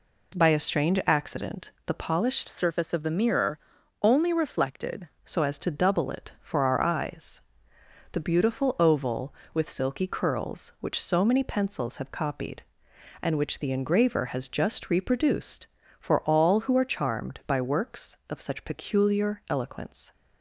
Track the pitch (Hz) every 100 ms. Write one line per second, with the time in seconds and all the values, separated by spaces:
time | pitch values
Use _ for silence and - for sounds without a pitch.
0 | _ _ _ 185 165 151 - 156 151 190
1 | - 151 - - - - - _ - -
2 | - 165 240 - - - 175 165 165 165
3 | 156 170 233 151 101 151 _ _ _ _
4 | 214 269 349 339 311 - 135 - - -
5 | 175 _ - - 143 143 170 147 185 190
6 | 135 - - - - 151 131 131 170 156
7 | 135 - - - _ _ _ _ - -
8 | - - 156 170 220 - 277 - 165 151
9 | 131 117 135 - - 160 156 - 135 -
10 | 185 - 170 120 - - - _ - -
11 | - 175 208 254 262 - 196 - 120 -
12 | - - 147 - - - - _ _ -
13 | - - 160 156 147 - 135 131 131 180
14 | 247 - 127 131 131 - 185 - - 170
15 | - 247 302 - - - - _ _ _
16 | - 160 - 156 165 214 220 254 262 -
17 | 139 113 131 131 - 135 127 147 233 -
18 | - - - 151 - - - 143 - 202
19 | 208 202 208 208 - 143 120 - - -
20 | - _ _ _